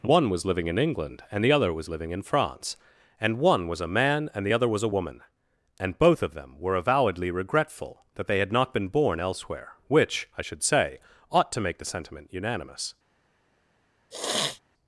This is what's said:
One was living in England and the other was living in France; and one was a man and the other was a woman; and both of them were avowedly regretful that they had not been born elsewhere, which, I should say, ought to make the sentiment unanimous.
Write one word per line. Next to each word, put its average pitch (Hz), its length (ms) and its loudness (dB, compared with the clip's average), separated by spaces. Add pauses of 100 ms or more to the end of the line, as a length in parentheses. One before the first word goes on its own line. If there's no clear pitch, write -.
One 139 300 4
was 87 140 -2
living 90 200 0
in 85 140 0
England 107 420 -2 (100)
and 104 120 0
the 127 80 6
other 127 200 4
was 80 180 -6
living 82 220 -6
in 90 120 -6
France; 104 520 -2 (440)
and 110 180 0
one 131 300 4
was 82 140 -4
a 85 60 -2
man 139 460 0
and 101 120 -4
the 104 80 2
other 120 160 2
was 104 140 0
a 110 120 0
woman; 82 300 -2 (580)
and 92 180 -4
both 165 240 6
of 82 120 -4
them 67 260 -14
were 92 160 0
avowedly 90 560 2
regretful 123 800 -4
that - 140 -8
they 101 100 2
had 98 140 0
not 123 200 2
been 98 180 -2
born 110 300 0
elsewhere, 90 520 -6 (160)
which, - 500 2
I - 40 -6
should - 220 -8
say, 80 340 2 (340)
ought 170 220 4
to 120 80 -2
make 87 160 -2
the - 80 -12
sentiment 76 480 -10
unanimous. 92 600 -8 (1900)